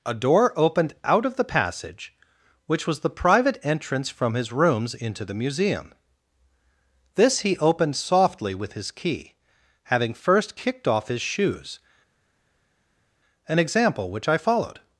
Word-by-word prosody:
A 120 - -3
door 155 - +4
opened 160 0 +2
out 195 +8 +3
of 260 -1 -2
the 250 -2 0
passage - - -3 0.5
which 160 +2 -2
was 155 -3 -2
the 165 - -4
private 240 +9 +4
entrance 140 -2 -2
from 120 -4 -2
his 120 -1 -4
rooms 120 -5 +1
into 110 -5 -8
the 100 - -9
museum. 140 - -2 1.2
This 265 +1 +5
he 195 -4 0
opened 160 -2 +2
softly 180 - +1
with 105 +2 -9
his 105 -2 -8
key, - - -6 0.5
having 120 -2 0
first 195 - +2
kicked 255 0 -5
off 110 0 0
his 120 -1 -4
shoes, - - -3 1.7
an 160 +2 +2
example 205 - +1
which 110 +7 -8
I 155 +1 +4
followed. 225 +5 -1
160 Hz, 145 wpm, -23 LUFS, 120-190 Hz, 1.7 s, This